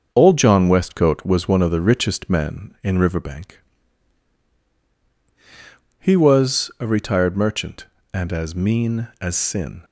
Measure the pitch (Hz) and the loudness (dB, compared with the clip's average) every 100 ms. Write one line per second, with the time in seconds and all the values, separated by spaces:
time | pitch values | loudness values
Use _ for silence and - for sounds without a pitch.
0 | _ - 175 170 117 98 90 90 - - | _ 4 4 6 4 4 4 2 0 0
1 | 82 76 95 92 - 95 87 82 92 120 | 0 0 -2 -2 0 0 2 0 0 0
2 | - - - 87 76 - 98 _ 101 92 | -2 -6 -2 -2 -2 -8 -16 _ -4 0
3 | 90 87 76 71 80 _ _ _ _ _ | 0 -2 -8 -14 -18 _ _ _ _ _
4 | _ _ _ _ _ _ _ _ _ _ | _ _ _ _ _ _ _ _ _ _
5 | _ _ _ _ _ - - _ _ _ | _ _ _ _ _ -20 -20 _ _ _
6 | - 185 151 135 131 - - _ 113 107 | 0 4 6 4 2 -4 -8 _ -2 -2
7 | - 98 90 95 107 - 82 - - _ | 0 0 0 0 -2 -4 -12 -16 -20 _
8 | _ 95 87 85 82 87 98 117 117 113 | _ -8 -6 -6 -6 -4 -2 -2 -2 -4
9 | 113 _ 90 - - 104 76 - - | -8 _ -8 -6 -6 -6 -8 -12 -20